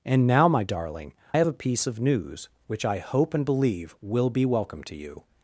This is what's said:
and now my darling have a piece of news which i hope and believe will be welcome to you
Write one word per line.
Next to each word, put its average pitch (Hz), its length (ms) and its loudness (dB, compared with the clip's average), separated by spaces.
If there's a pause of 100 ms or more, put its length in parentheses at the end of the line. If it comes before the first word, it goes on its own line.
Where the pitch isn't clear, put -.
and 131 220 4
now 131 220 6
my 135 160 2
darling 82 500 -6 (240)
have 165 100 4
a 160 80 0
piece 127 320 -2
of 113 140 -4
news 113 500 -2 (160)
which 110 200 -6
i 104 120 0
hope 151 380 0
and 147 100 0
believe 127 560 0
will 120 300 0
be 127 120 0
welcome 110 400 -2
to 85 120 -14
you 73 300 -12 (180)